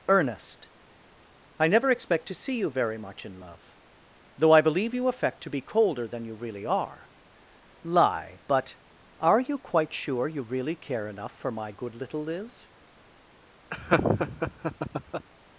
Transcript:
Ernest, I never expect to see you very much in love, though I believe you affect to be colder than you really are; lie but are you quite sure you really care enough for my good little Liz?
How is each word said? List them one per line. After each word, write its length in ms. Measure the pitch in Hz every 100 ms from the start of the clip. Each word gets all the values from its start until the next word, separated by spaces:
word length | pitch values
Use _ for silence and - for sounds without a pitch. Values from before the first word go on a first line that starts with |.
| -
Ernest, 600 | 196 139 104 - - - - - - - - - - - -
I 80 | 160
never 240 | 208 269
expect 360 | 247 - 160 -
to 60 |
see 240 | 180 - 247
you 120 | 175
very 280 | 127 117 110
much 280 | 101 95
in 140 | 107 92
love, 380 | 90 - - - - - - - - -
though 140 | 156
I 100 | 156
believe 320 | 156 156 226
you 140 | 247 254
affect 340 | - 135 -
to 60 | 143
be 120 | 139
colder 460 | - 220 208 120 117
than 180 | 117 113
you 80 |
really 320 | 107 117 101 107
are; 440 | 190 127 - - - - - - - - -
lie 560 | 165 175 127 85 82 90 -
but 300 | 135 - - - - - -
are 220 | 165 214
you 160 | 254 285
quite 340 | - 165 156
sure 360 | - - 127 143
you 140 | 151
really 340 | 113 131 131 170
care 320 | - 123 104
enough 240 | 101 107
for 200 | - 135
my 200 | 110 107
good 260 | 104 120 117
little 260 | 127 151
Liz? 480 | 151 170 233 - - - - - - - - - - - - - - - - - 165 - - - 165 - - - - 156 - - -